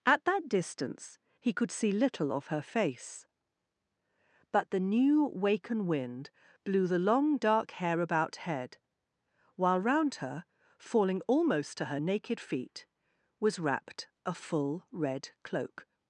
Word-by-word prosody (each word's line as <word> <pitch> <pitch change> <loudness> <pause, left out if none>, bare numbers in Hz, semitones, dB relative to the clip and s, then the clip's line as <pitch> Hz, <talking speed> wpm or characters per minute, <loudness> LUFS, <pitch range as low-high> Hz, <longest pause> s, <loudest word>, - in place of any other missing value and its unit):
At 295 +1 +6
that 360 -4 +1
distance 190 -7 -3 0.2
he 240 -3 0
could 235 - -1
see 215 -3 +1
little 200 - +1
of 135 +1 -4
her 155 -1 -2
face; 150 - -3 1.2
but - - +2
the 195 - 0
new 265 +10 +5
waken 210 0 0
wind 135 -4 -3 0.3
blew 195 -2 +2
the 180 -1 +2
long 265 +10 +4
dark 220 -1 +3
hair 170 -2 -1
about 165 -2 +1
head, 135 -8 -6 0.8
while 185 0 +3
round 280 +6 +2
her, - - -8 0.3
falling 190 -5 +1
almost 255 - +2
to - - -2
her 145 -1 -4
naked 205 - -2
feet, - - -7 0.5
was 215 -2 +2
wrapped 140 -5 -3 0.2
a 180 - -3
full 155 0 -3
red 140 -5 -4
cloak. - - -6
190 Hz, 140 wpm, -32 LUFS, 160-235 Hz, 1.2 s, At